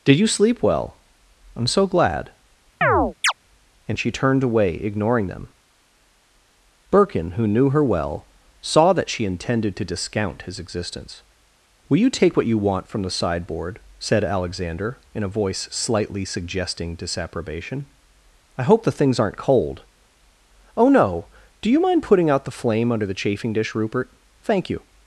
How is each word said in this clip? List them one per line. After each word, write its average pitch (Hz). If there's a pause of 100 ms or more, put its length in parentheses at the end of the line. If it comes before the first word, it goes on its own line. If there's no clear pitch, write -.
Did 139
you 202
sleep 226
well? 80 (580)
I'm 120
so 196
glad." 139 (1600)
And 110
she -
turned 135
away, 110
ignoring 107
them. - (1400)
Birkin, 98
who 113
knew 120
her 151
well, 85 (340)
saw 165
that 165
she -
intended 104
to 110
discount 92
his 92
existence. - (680)
"Will 143
you 247
take -
what 104
you 113
want 98
from 104
the 92
sideboard?" 87 (180)
said 104
Alexander, 90 (140)
in 110
a 101
voice 95
slightly 104
suggesting 87
disapprobation. 85 (720)
"I 131
hope 214
the 143
things 135
aren't 104
cold. 85 (920)
Oh 233
no! 110 (340)
Do 208
you 294
mind 370
putting 175
out 139
the 127
flame 117
under 110
the 95
chafing 107
dish, 110
Rupert? 113 (300)
Thank 202
you." 82 (260)